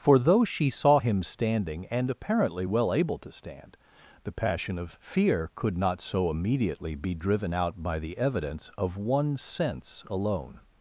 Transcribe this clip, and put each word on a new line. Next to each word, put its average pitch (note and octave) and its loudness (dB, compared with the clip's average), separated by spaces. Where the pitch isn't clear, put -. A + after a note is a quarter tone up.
For C#3 8
though E3+ 6
she D3 0
saw D3 6
him A2 2
standing F#2 -2
and B2+ -2
apparently A#2+ 0
well G2 2
able D3 0
to - -14
stand, - -16
the G2 -6
passion F#2+ -4
of F2 -8
fear C3+ 0
could F#2+ -2
not F#2 0
so F#2 0
immediately E2 -2
be D#2+ -4
driven F#2 0
out F2 -2
by D#2+ -2
the D#2+ -6
evidence F2 -2
of F#2 -2
one C#3 0
sense - -6
alone. F#2+ -4